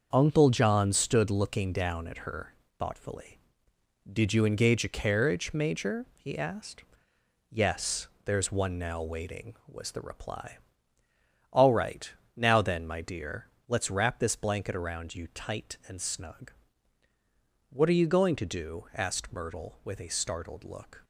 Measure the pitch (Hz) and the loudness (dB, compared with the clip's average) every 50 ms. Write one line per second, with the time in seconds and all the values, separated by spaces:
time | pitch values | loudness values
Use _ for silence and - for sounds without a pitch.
0 | _ _ - 127 143 156 - 160 147 135 117 - 123 107 104 104 101 98 98 - | _ _ 4 4 4 6 8 8 8 8 8 6 4 6 6 4 4 2 2 0
1 | - - - 117 107 95 101 101 101 - - 110 95 92 90 98 90 87 85 82 | 0 4 4 4 4 4 2 0 0 0 -2 -4 -2 -2 -2 -2 -2 -2 -2 -4
2 | 82 87 85 - - - - 92 - - _ _ _ _ _ _ - 82 - - | -8 -10 -12 -10 -10 -10 -10 -10 -12 -14 _ _ _ _ _ _ -6 -6 -6 -8
3 | - - - - - - - _ _ _ _ _ _ _ _ _ _ _ _ _ | -10 -12 -12 -12 -14 -20 -20 _ _ _ _ _ _ _ _ _ _ _ _ _
4 | _ - 98 110 110 98 107 113 110 107 104 104 120 117 117 113 - 101 - - | _ -4 2 2 2 4 4 4 4 4 4 4 4 4 4 2 0 -6 -6 -2
5 | - 110 104 107 123 151 175 175 - - - 151 151 160 160 - - 196 220 233 | 0 0 2 2 2 2 0 -2 -4 -6 -4 -2 -2 -2 -2 -4 -4 -6 -6 -6
6 | 247 _ _ _ _ 139 139 151 147 160 190 214 - - - - - _ _ _ | -10 _ _ _ _ -10 -6 -6 -6 -6 -8 -10 -12 -14 -18 -18 -20 _ _ _
7 | _ _ _ _ _ _ _ _ _ _ - 110 104 92 - - - - - - | _ _ _ _ _ _ _ _ _ _ 0 2 2 2 2 -2 -4 -4 -4 -6
8 | - - _ _ _ 98 101 101 92 - 98 98 95 95 90 87 87 85 82 82 | -8 -12 _ _ _ -2 0 0 0 0 0 -2 -2 -2 -2 -4 -6 -6 -4 -6
9 | 82 82 82 82 85 90 - - - - - _ _ - - - - - - - | -6 -6 -6 -8 -8 -8 -12 -14 -14 -16 -18 _ _ -18 -16 -12 -12 -10 -10 -10
10 | - - - _ - - - - - - - - _ _ _ _ _ _ _ _ | -10 -10 -14 _ -10 -10 -10 -8 -10 -14 -16 -18 _ _ _ _ _ _ _ _
11 | _ _ _ _ _ _ _ _ _ _ - 127 131 135 117 101 92 - - - | _ _ _ _ _ _ _ _ _ _ 6 6 6 8 6 4 0 -2 -6 -10
12 | - - - _ _ _ _ - 117 117 113 110 95 92 87 82 82 80 82 82 | -14 -16 -16 _ _ _ _ 0 4 6 6 6 6 4 0 -2 -4 -6 -8 -8
13 | 82 - 95 82 76 73 - 110 - _ _ _ _ - 120 113 - - 98 98 | -8 -8 -8 -8 -8 -8 -10 -10 -12 _ _ _ _ -2 -2 -2 0 -2 0 2
14 | 107 123 - _ 120 110 - - - 107 104 104 92 - 104 92 85 85 85 82 | 0 0 0 _ -2 -2 -2 -2 -2 -2 -2 -2 -2 -4 -6 -6 -6 -6 -6 -8
15 | 82 85 - 87 85 82 _ - - - 110 113 - _ - _ _ - 101 90 | -10 -10 -10 -12 -12 -12 _ -10 -8 -6 -6 -6 -8 _ -18 _ _ -16 -12 -8
16 | - - - - 90 78 76 - 127 - - _ _ _ _ _ _ _ _ _ | -6 -6 -6 -8 -10 -14 -14 -16 -20 -20 -20 _ _ _ _ _ _ _ _ _
17 | _ _ _ _ _ _ _ _ _ _ _ _ _ _ 139 127 156 165 175 175 | _ _ _ _ _ _ _ _ _ _ _ _ _ _ 2 2 4 4 6 4
18 | 170 156 175 180 196 185 151 - 104 85 - 90 78 80 80 85 - - - - | 4 4 4 4 4 4 2 0 -2 -4 -4 -6 -6 -6 -10 -10 -12 -10 -6 -6
19 | 95 90 - - - - - 85 82 85 85 82 82 104 - - _ 107 98 95 | -4 -4 -4 -6 -8 -8 -10 -8 -8 -8 -8 -10 -12 -12 -14 -14 _ -10 -10 -10
20 | 92 85 - - - - 87 82 82 - - 90 92 92 92 95 - - - - | -10 -6 -4 -4 -4 -4 -4 -6 -8 -10 -14 -14 -12 -14 -14 -14 -14 -18 -20 -20
21 | _ | _